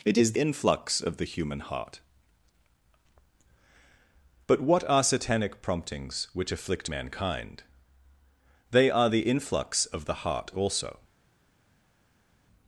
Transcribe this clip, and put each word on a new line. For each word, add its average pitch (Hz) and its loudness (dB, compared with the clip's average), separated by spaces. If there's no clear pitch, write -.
It 104 4
is 113 4
influx 131 0
of 85 -4
the 87 -4
human 73 -4
heart. - -10
But 131 4
what 165 2
are 139 4
Satanic 113 0
promptings 73 -6
which 90 -2
afflict - -4
mankind? 65 -6
They 127 6
are 120 4
the 113 4
influx 120 0
of - -8
the 80 -4
heart 71 -4
also. - -2